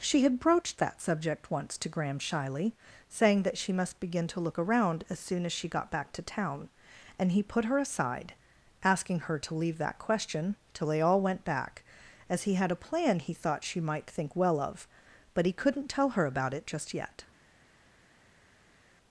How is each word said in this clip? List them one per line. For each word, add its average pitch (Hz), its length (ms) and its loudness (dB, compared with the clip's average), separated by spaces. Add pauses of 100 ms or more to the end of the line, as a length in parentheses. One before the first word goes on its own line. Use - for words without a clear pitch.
She 277 220 4
had 254 160 4
broached 339 400 2
that - 200 0
subject 160 520 -2
once 143 260 -4
to - 100 -6
Graham 147 300 -2
shyly, 143 580 -2 (320)
saying 202 360 4
that 185 140 0
she - 140 -4
must 185 280 -2
begin 170 300 -2
to - 100 -6
look 165 180 -2
around 175 540 2
as 165 80 -6
soon 180 260 -2
as 170 80 -4
she - 140 -6
got 156 240 -4
back - 220 -6
to 170 100 -10
town, 156 460 -6 (500)
and 185 140 2
he 202 100 4
put 233 220 0
her 254 120 2
aside, 139 560 -2 (500)
asking 185 360 2
her 156 180 -2
to - 160 -6
leave 160 240 0
that 151 220 -4
question 196 560 -2 (180)
till 156 140 -2
they 156 140 2
all 180 200 6
went 185 240 -2
back, - 380 -4 (460)
as 180 140 0
he 202 120 2
had 180 160 2
a - 140 -4
plan 302 340 2
he 165 160 -6
thought 151 280 -2
she - 160 -6
might 156 300 -4
think 151 260 -6
well 175 240 4
of, - 300 -6 (460)
but 175 100 4
he 185 80 2
couldn't 277 340 0
tell 277 220 0
her 196 160 2
about 131 300 -2
it 156 100 -8
just - 300 -8
yet. - 300 -10 (1900)